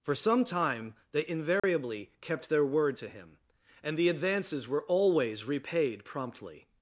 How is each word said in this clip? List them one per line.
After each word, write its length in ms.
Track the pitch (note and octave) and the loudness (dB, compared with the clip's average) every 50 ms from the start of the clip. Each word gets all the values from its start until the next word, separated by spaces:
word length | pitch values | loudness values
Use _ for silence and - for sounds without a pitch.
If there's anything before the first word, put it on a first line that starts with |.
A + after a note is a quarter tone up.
| _ | _
For 120 | - C#3+ | -2 -2
some 280 | - - A3 A#3 B3+ A#3+ | 2 2 4 4 4 2
time 520 | - F3 F3 E3 D3 B2 A2+ A2+ A2 G#2+ _ _ _ | 0 0 0 0 0 0 -4 -6 -12 -14 _ _ _
they 140 | - D3 D#3 | -2 -2 -2
invariably 800 | E3 E3 D#3+ D#3 D3+ F3+ G3+ G#3 F#3+ F3 D#3 C3 A#2+ A2 G#2 G2 - _ _ | -2 -4 -4 0 0 2 2 2 2 2 2 0 -2 -6 -6 -8 -12 _ _
kept 280 | - - E3 - - - | -6 -6 -6 -6 -2 0
their 160 | D#3 D3+ D3 | 2 2 2
word 320 | C3+ C#3 D#3 D3+ C#3+ B2+ | 4 2 2 2 2 0
to 120 | - A#2+ G#2+ | -2 -10 -12
him, 300 | - G#2 F2 D#2+ D#2+ _ _ _ _ _ _ _ - - | -14 -16 -18 -18 -20 _ _ _ _ _ _ _ -20 -10
and 160 | - D3+ D#3 D#3 | -6 -4 0 2
the 100 | E3+ F3 | 2 2
advances 600 | E3+ D3 E3+ F#3+ G3 G3+ F#3 - D#3 C#3 A#2 B2 | 2 2 0 0 0 0 -2 -2 -4 -4 -4 -2
were 160 | C3+ D3 - | -4 -4 0
always 600 | - F3+ F#3 G3+ G3 F3 D#3 B2+ A2+ G#2+ G#2 G#2+ | 2 2 4 6 6 4 4 2 2 -2 -6 -4
repaid 600 | B2 D3 C#3 - - E3+ E3+ D3+ B2+ G#2+ G2+ - | -4 -4 -4 -4 -2 0 0 2 0 -2 -6 -12
promptly. 640 | - - D3 C3 A#2+ A2 - G#2 F2 D#2 - - _ _ _ | -10 -8 -6 -6 -6 -8 -12 -14 -14 -16 -16 -20 _ _ _